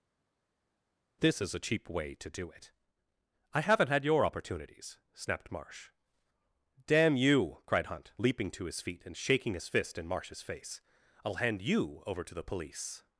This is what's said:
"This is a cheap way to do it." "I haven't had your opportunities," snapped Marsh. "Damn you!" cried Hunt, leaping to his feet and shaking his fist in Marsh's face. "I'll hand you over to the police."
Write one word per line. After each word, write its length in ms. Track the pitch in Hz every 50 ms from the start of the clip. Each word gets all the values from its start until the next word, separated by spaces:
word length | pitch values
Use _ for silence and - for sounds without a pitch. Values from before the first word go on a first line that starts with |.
| _ _ _ _ _ _ _ _ _ _ _ _ _ _ _ _ _ _ _ _ _ _ _ _
"This 220 | - 160 156 -
is 120 | 101 90 -
a 60 | -
cheap 300 | - - 117 101 _ -
way 240 | 85 87 78 71 69
to 160 | _ - 82
do 200 | - - 110 82
it." 220 | - - - - _ _ _ _ _ _ _ _ _ _ _ _ _ _ _ _
"I 80 | - 151
haven't 300 | 151 196 220 220 180 123
had 160 | 143 143 139
your 180 | 147 160 151 107
opportunities," 760 | 85 - 90 - - 95 78 71 - - - - - - _ _ _ _
snapped 380 | - - - 90 - - -
Marsh. 380 | 95 80 69 - - - - - _ _ _ _ _ _ _ _ _ _ _ _ _ _ _ _ _ _ _
"Damn 320 | - 151 156 160 160 147
you!" 440 | 127 127 139 143 135 98 76 65 - _
cried 220 | - 107 90 80
Hunt, 260 | - 90 73 - - _
leaping 340 | - 104 127 131 - 104 87
to 140 | - - 95
his 160 | 80 - -
feet 220 | - 92 87 - -
and 100 | - 85
shaking 380 | - - - 131 131 - 123 95
his 160 | 82 - -
fist 280 | - 113 90 - -
in 80 | - 82
Marsh's 360 | 82 90 87 - - 95 -
face. 400 | - - 90 - - - - - _ _ _ _ _ _ _ _ _
"I'll 120 | 110 98
hand 260 | 90 120 120 107 95
you 420 | 95 135 208 226 113 76 73 - -
over 160 | 104 95 87
to 120 | 82 - 92
the 100 | 85 78
police." 600 | - 104 92 78 69 - - - - - - _ _ _